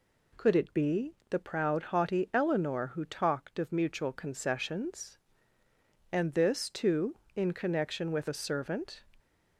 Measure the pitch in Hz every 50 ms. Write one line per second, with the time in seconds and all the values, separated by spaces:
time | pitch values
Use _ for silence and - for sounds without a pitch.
0 | _ _ _ _ _ _ - - - 233 180 165 - - _ 165 147 147 160 202
1 | 254 302 - _ _ _ - 175 - - - 160 156 151 151 165 - - - 175
2 | 170 170 185 180 185 - - 240 277 330 311 202 165 147 131 123 123 131 - 175
3 | 151 - - - 185 165 147 131 _ - _ - 165 - 175 170 170 151 - -
4 | 160 135 131 - - 147 131 - - 135 127 127 - - 156 185 262 349 - -
5 | - - - _ _ _ _ _ _ _ _ _ _ _ _ _ _ _ _ _
6 | _ _ - 180 175 160 139 170 165 185 277 - - - - - - 196 165 151
7 | 175 254 339 - _ - _ 208 190 180 175 - - 180 170 160 151 - - -
8 | 170 165 160 151 151 - 143 - - - 151 139 135 - 165 247 359 - - -
9 | - - - - _ _ _ _ _ _ _